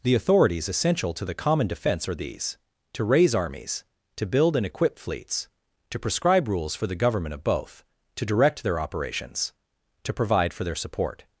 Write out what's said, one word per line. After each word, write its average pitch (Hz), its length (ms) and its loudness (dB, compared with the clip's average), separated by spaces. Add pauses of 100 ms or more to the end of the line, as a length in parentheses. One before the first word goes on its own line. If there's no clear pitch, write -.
The 123 120 4
authorities 113 520 4
essential 98 460 0
to - 120 -6
the 87 100 -6
common 151 320 2
defense 87 420 -2
are 90 60 -2
these: 73 420 -8 (360)
to 117 100 -4
raise 127 320 4
armies; 76 480 -4 (320)
to - 100 -4
build 147 300 2
and 113 100 2
equip - 320 0
fleets; - 500 -8 (440)
to 113 80 -6
prescribe 175 480 2
rules 85 280 -2
for 110 120 -4
the 92 80 -4
government 95 380 0
of 73 100 -12
both; 78 400 -2 (320)
to - 100 -4
direct 117 380 2
their 87 160 0
operations; - 760 -6 (500)
to 110 100 -4
provide 101 400 2
for - 100 -6
their 85 120 -2
support. - 500 -6 (160)